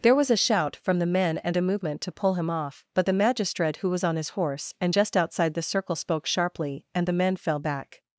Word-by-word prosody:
There 240 +1 +8
was 285 -2 +3
a 235 - +5
shout 195 - +3
from 185 -1 0
the 175 - +1
men 175 -2 +1
and 175 0 -3
a 180 - +3
movement 180 -5 -2
to 180 - -5
pull 190 0 +1
him 170 -2 -2
off, 150 -4 -5
but 185 0 +2
the 190 - +2
magistrate 195 - +1
who 190 - -2
was 180 0 -1
on 170 -3 +1
his 155 -1 -3
horse 150 -7 -3
and 180 -1 0
just 205 +2 +2
outside 165 -2 +1
the 170 - -3
circle 190 0 -1
spoke 160 -1 -3
sharply, 160 -5 -1
and 180 0 0
the 180 - +1
men 185 +1 +2
fell 155 -5 -2
back. 145 -2 -6
175 Hz, 250 wpm, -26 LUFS, 160-190 Hz, -, There